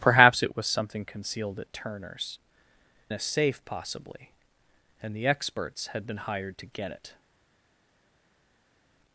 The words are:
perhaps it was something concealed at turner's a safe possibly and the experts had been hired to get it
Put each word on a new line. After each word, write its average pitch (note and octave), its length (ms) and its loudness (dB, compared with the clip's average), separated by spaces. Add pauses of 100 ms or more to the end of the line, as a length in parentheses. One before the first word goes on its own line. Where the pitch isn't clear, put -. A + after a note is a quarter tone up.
perhaps B2 400 10
it - 160 -2
was A2 80 -6
something G#2+ 400 -4
concealed G#2 540 -8
at - 120 -12
turner's G2 680 -12 (720)
a G#2 80 -4
safe - 460 0
possibly - 640 -12 (760)
and G#2+ 140 -8
the A2+ 100 -2
experts - 680 -2
had G#2+ 120 -4
been G#2+ 120 -6
hired G2 400 -6
to F2+ 80 -14
get F#2+ 240 -8
it - 240 -14 (2000)